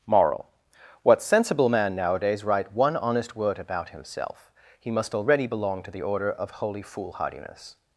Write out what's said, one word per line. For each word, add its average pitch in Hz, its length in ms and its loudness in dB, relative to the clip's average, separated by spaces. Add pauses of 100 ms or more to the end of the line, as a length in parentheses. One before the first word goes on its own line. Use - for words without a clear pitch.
Moral: 95 400 4 (560)
What 117 180 8
sensible 147 480 4
man 104 260 2
nowadays 95 480 0
write 101 280 -2
one 135 240 0
honest 117 400 -2
word 104 240 0
about 90 300 -6
himself? - 600 -10 (300)
He - 100 -8
must 110 240 -2
already 127 320 2
belong 101 400 -4
to - 80 -14
the 95 100 -10
Order 101 300 -2
of - 200 -6
Holy 104 300 -6
Foolhardiness. - 960 -10 (200)